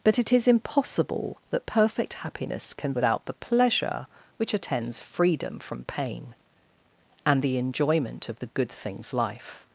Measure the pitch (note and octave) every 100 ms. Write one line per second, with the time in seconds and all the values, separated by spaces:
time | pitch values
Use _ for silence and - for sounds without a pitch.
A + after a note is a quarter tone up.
0 | G#3+ G#3+ A#3 B3 A#3+ A#3 - - - -
1 | C#3+ - - - _ - - A#3 A3 -
2 | - - - - - - - - C#3 B2+
3 | A#2+ A2 - - - A#3+ B3 - - -
4 | C3 - - _ A3+ G3+ - B2+ A#2+ A#2
5 | - - F3 D3+ - - - B2+ B2 -
6 | C3 A#2 B2 - _ _ _ _ _ _
7 | _ _ D3+ C3+ C3+ B2+ B2+ B2+ D3 D#3+
8 | A#2 A#2+ - A2+ A#2+ - B2 - G#2 G2
9 | G#2+ B2 A2 A2+ - - _